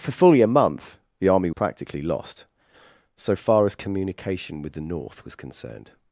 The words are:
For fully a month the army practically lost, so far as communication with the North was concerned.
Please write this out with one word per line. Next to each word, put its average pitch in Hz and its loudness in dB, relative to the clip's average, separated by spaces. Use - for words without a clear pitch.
For - -6
fully 156 6
a 107 6
month 113 0
the 95 4
army 92 2
practically - -6
lost, - -6
so 101 -2
far 107 4
as 98 0
communication 95 -6
with 73 -12
the 76 -10
North 78 -10
was - -16
concerned. 57 -14